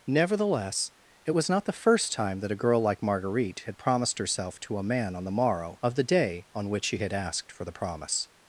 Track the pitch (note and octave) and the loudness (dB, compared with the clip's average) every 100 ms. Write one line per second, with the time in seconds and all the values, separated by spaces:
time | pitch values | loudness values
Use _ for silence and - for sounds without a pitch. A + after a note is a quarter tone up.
0 | - C#3+ F3 G#3 G#3 C#3+ F#2+ - - _ | 2 2 4 2 2 0 -2 -4 -6 _
1 | _ _ - D#3+ D#3 F#3+ - - A3 A#3 | _ _ 0 0 2 0 0 2 4 6
2 | - - G2+ F#2+ G2+ G2+ A#2+ A#2+ A2 G2 | 2 -2 -2 -2 -2 0 4 4 4 2
3 | G#2+ G2 F#2+ A2+ G#2 - - F#2+ - B2 | 2 0 0 0 -2 -4 -10 -4 0 2
4 | A#2+ - F#2+ - F#2 - - G#2 G2 B2+ | 0 -2 -4 -4 -6 -10 -6 -4 -2 -2
5 | G#2 F2+ F#2 G#2 B2 F2 E2+ - A#2+ B2+ | -2 -6 -4 0 2 0 -4 -2 -2 0
6 | B2+ F3+ A#2 F2 - G#2+ G2+ G2+ - G2 | 2 2 2 -4 -10 -6 -2 -2 -2 -2
7 | G2 G2 F2 - - - F2+ - F#2+ D#2+ | -2 -2 -2 -4 -10 -12 -12 -6 -6 -6
8 | - - - _ | -6 -6 -6 _